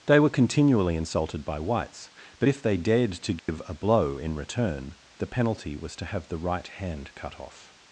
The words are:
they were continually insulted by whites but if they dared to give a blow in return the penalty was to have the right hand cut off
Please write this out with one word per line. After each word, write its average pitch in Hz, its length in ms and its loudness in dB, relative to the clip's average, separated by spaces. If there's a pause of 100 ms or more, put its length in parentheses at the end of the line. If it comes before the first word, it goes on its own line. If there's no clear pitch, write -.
they 147 120 8
were 147 100 6
continually 120 640 4
insulted 80 500 -2
by 76 140 -4
whites 87 500 -4 (300)
but 131 100 4
if 139 160 0
they 104 140 2
dared 110 360 2
to 90 200 -4
give 82 340 -4
a 87 80 -8
blow 95 420 2
in 78 180 -4
return 73 600 -4 (240)
the 98 80 -4
penalty 113 480 -2
was 85 220 -10
to 92 100 -8
have 90 220 -8
the 85 100 -6
right 87 300 -4
hand 80 480 -10
cut - 240 -12
off - 340 -18 (180)